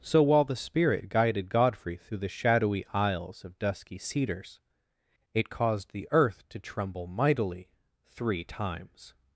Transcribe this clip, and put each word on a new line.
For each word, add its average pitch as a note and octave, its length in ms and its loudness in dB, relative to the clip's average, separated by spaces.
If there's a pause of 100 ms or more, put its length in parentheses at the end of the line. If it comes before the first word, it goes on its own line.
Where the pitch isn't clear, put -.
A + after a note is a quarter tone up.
So D#3+ 200 4
while D3 220 6
the C#3 100 -4
Spirit B2 540 0
guided A2 400 2
Godfrey A2+ 460 2
through - 220 -10
the F#2+ 100 -4
shadowy A2 600 2
aisles F#2 580 -2
of F#2 140 -16
dusky G2 400 -4
cedars, G#2 600 -4 (760)
it A2 160 0
caused A2 420 -2
the - 200 -10
earth C#3+ 380 2
to G#2+ 100 -12
tremble F#2+ 460 -8
mightily G2 680 -2 (320)
three G#2 400 -2
times. - 720 -8 (220)